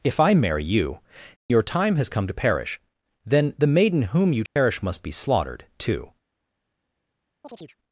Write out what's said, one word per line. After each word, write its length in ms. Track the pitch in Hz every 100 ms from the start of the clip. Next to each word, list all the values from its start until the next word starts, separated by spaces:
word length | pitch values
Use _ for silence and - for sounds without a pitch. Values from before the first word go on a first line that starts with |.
If 160 | 131 -
I 140 | 160
marry 300 | 196 98 78
you, 360 | 76 107 73 - _ - - _ -
Your 120 | 117
time 340 | - 175 208 165
has 120 | 127
come 180 | 110 95
to 140 | -
perish, 380 | 123 76 58 - _ _ _ _ 107
Then 260 | 143 147 -
the 80 | 147
maiden 380 | 151 214 170
whom 280 | 104 147 190
you 100 | 123
cherish 440 | 107 143 127 -
Must 180 | 95 -
be 80 | 78
slaughtered, 560 | - - 113 67 62 - _
too! 320 | - 73 - _ _ _ _ _ _ _ _ _ _ _ _ _ - 226 156 _ _